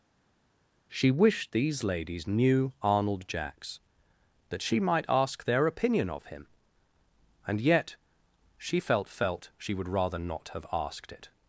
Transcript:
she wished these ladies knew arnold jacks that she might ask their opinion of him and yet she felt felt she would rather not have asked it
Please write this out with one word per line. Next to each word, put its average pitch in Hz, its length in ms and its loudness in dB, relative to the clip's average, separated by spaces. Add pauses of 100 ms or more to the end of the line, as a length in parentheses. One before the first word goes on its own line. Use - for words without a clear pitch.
(920)
she 131 200 4
wished 208 400 4
these 135 320 0
ladies 85 420 -4
knew 131 540 4
arnold 101 480 2
jacks - 520 -8 (680)
that - 140 -6
she 226 180 2
might 175 260 2
ask 131 380 0
their 131 240 2
opinion 165 420 0
of 73 180 -8
him 73 200 -14 (1000)
and 104 140 0
yet 147 380 2 (600)
she - 220 -4
felt 113 320 0
felt - 480 -4
she - 160 -8
would 92 160 -4
rather 92 300 0
not 85 300 -6
have - 220 -10
asked 78 400 -6
it - 200 -20 (180)